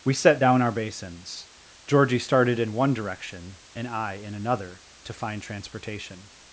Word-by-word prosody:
We 135 Hz, 0 st, +2 dB
set 145 Hz, +1 st, +6 dB
down 125 Hz, -1 st, +6 dB
our 120 Hz, -, +2 dB
basins; 95 Hz, -5 st, -8 dB, 0.4 s
Georgie 140 Hz, -4 st, +4 dB
started 125 Hz, -3 st, +3 dB
in 110 Hz, -2 st, -2 dB
one 135 Hz, +4 st, +2 dB
direction 95 Hz, -4 st, -8 dB, 0.2 s
and 120 Hz, +1 st, -7 dB
I 110 Hz, -3 st, -6 dB
in 105 Hz, -1 st, -12 dB
another, 100 Hz, -4 st, -4 dB, 0.2 s
to -, -, -11 dB
find 105 Hz, -2 st, -8 dB
transportation. 105 Hz, -2 st, -11 dB
110 Hz, 155 wpm, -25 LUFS, 100-125 Hz, 0.4 s, set